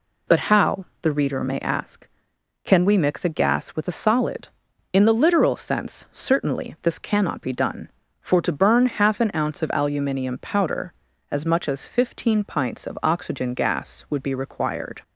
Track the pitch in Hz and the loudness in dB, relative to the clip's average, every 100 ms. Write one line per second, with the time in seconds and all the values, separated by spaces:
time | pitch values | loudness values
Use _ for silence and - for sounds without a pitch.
0 | _ _ _ 160 - 208 160 190 180 _ | _ _ _ 0 4 4 4 -2 -8 _
1 | 160 143 139 135 131 135 - - - - | -2 0 0 -2 -4 -4 -2 -4 -6 -20
2 | _ _ _ _ _ _ - 180 180 208 | _ _ _ _ _ _ 2 4 6 4
3 | 147 - 170 156 139 143 - - 165 - | 2 0 -4 0 0 0 -4 -6 -6 -2
4 | - 247 160 - - _ _ _ _ 190 | 0 2 0 -4 -14 _ _ _ _ 4
5 | 208 226 320 339 156 123 - 127 - - | 4 4 4 4 2 0 -2 -4 -4 -12
6 | - - - 175 156 127 - - 170 - | -20 -14 0 0 2 -2 -6 -2 -2 -2
7 | - 208 196 - 131 127 127 - - _ | -2 0 0 -2 -6 -2 -4 -4 -14 _
8 | _ _ - 180 165 147 196 240 254 - | _ _ 0 2 2 2 4 4 2 2
9 | 208 214 220 160 151 - 156 - 147 143 | 0 2 -2 0 -2 -2 -2 0 0 0
10 | 143 135 127 127 - 208 185 - 175 _ | -2 -2 -4 -6 -2 -2 0 -2 -6 _
11 | _ _ _ 147 156 165 - 139 - - | _ _ _ -4 0 0 0 -6 -2 0
12 | 254 - 233 214 202 160 127 - - - | 0 0 0 0 0 -2 -2 -4 -8 -4
13 | 151 170 - 143 127 123 123 73 - - | -2 -2 -4 -4 -4 -2 -2 -2 -8 -18
14 | - 143 139 131 135 - 131 80 - - | -6 -4 -4 -4 -6 -4 -4 -4 -8 -12
15 | _ | _